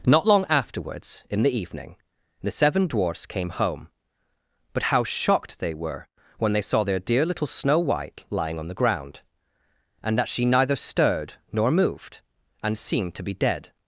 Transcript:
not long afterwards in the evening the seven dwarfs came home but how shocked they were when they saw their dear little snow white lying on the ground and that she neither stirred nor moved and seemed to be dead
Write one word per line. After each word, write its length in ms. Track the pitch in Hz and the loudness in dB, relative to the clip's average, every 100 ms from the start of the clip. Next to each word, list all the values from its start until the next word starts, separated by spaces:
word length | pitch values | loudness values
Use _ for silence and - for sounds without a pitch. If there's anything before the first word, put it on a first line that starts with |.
not 220 | - 151 | 6 4
long 200 | 208 202 190 | 6 2 4
afterwards 760 | 147 - - 76 76 - - - | 0 0 -8 -6 -8 -8 -8 -4
in 140 | 104 | 0
the 80 | 131 | 2
evening 460 | 123 87 - - - _ _ _ _ | 0 -4 -8 -12 -16 _ _ _ _
the 100 | 98 | -4
seven 360 | - 151 170 180 | 2 2 4 0
dwarfs 380 | 113 90 85 | 2 0 -2
came 240 | - 98 90 | -4 -4 -4
home 400 | - 101 71 - _ _ _ _ _ _ _ _ | -2 -2 -2 -12 _ _ _ _ _ _ _ _
but 100 | - | -6
how 200 | - 131 | 0 0
shocked 560 | 117 - - 196 - - | 0 0 2 2 0 -6
they 140 | 87 | -4
were 340 | 78 80 71 - _ _ - | -2 -6 -6 -12 _ _ -2
when 160 | 110 | 0
they 80 | 104 | 0
saw 240 | - 120 | 2 0
their 160 | 98 95 | 2 -2
dear 240 | - 117 | 0 0
little 220 | 165 175 143 | 0 -2 -4
snow 320 | - 139 156 | -2 2 2
white 440 | 165 78 71 - - | 2 -2 -4 -14 -6
lying 300 | 98 82 80 | -4 -2 -4
on 100 | 80 | -6
the 60 | |
ground 460 | 92 120 90 69 - _ _ _ _ _ _ _ _ | 0 0 0 -6 -16 _ _ _ _ _ _ _ _
and 160 | - 110 | 0 0
that 120 | 117 | 0
she 160 | - | 0
neither 320 | 123 127 131 139 | 2 4 2 0
stirred 560 | - - 135 85 78 - _ | 0 2 2 0 -6 -14 _
nor 180 | 107 113 | 0 2
moved 520 | 165 156 69 - - _ _ _ _ | 2 0 -2 -14 -20 _ _ _ _
and 140 | 107 110 | -4 -2
seemed 360 | - 143 90 | 0 0 -2
to 80 | - | -4
be 100 | 92 | -6
dead 380 | 95 131 80 - _ | -2 0 -2 -8 _